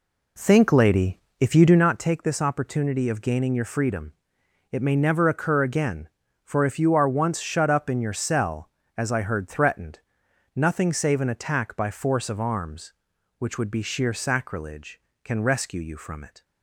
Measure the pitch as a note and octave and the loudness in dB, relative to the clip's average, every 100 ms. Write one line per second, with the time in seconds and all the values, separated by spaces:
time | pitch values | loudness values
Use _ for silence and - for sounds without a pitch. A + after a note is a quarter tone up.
0 | _ _ _ - - G#3 A3 C#3 A2 F#2+ | _ _ _ -6 6 6 8 6 6 4
1 | F#2+ - _ _ B2+ D#3 E3 E3+ E3+ - | 0 -4 _ _ 4 6 8 8 6 0
2 | E3+ E3 D#3+ C#3+ C#3+ C#3 C3 D#3 C#3+ C3 | -4 -2 -4 -2 -4 -4 -6 -4 -2 -2
3 | B2 G#2+ B2 B2 B2+ B2+ A2+ - C3+ F#2 | -2 -2 -2 -2 0 -2 -4 -2 -2 -2
4 | D#2 _ _ _ _ _ _ C3 C#3 C#3 | -10 _ _ _ _ _ _ -4 0 2
5 | D3+ D#3+ E3 D#3 - D3 C3+ D3+ D3 D#2+ | 2 2 0 0 -2 0 0 -2 -4 -6
6 | D#2+ _ _ _ _ D3 C#3 - D#3+ D#3+ | -12 _ _ _ _ -2 0 0 2 2
7 | C#3+ C3 E3 D#3+ - F3 D3+ D3 - B2 | 2 0 -2 -2 -4 0 2 2 0 -4
8 | A2+ G2 - D#3 F#2 D#2 - _ _ - | -4 -4 -2 0 0 -4 -14 _ _ -6
9 | A2+ A#2 G2 A2 F#2 - D3 - D#2+ - | -2 -2 -2 -4 -4 0 0 0 -12 -16
10 | _ _ _ _ _ B2+ D#3 E3+ F3+ D#3 | _ _ _ _ _ -2 -2 0 -2 0
11 | D#3 C#3+ C3 A#2 - D3 A2+ - G#2 - | 0 0 -2 -4 -4 -4 -4 -6 -6 -4
12 | C#3 C3 - G#2 A#2 G#2+ E2 D#2 - _ | -2 -2 -4 -6 -4 -4 -6 -12 -20 _
13 | _ _ _ _ A#2+ - A2 A2+ G#2 - | _ _ _ _ -8 -4 -4 -4 -6 -2
14 | B2 A2 - B2+ - F2+ D#2 D2+ D2 - | -2 -2 -2 -4 -4 -10 -10 -14 -16 -20
15 | _ _ - A2+ A2+ C3+ - F#2 D#2+ D2+ | _ _ -6 -2 0 -2 -4 -8 -8 -12
16 | - D#2 C#2 - _ _ | -12 -14 -14 -20 _ _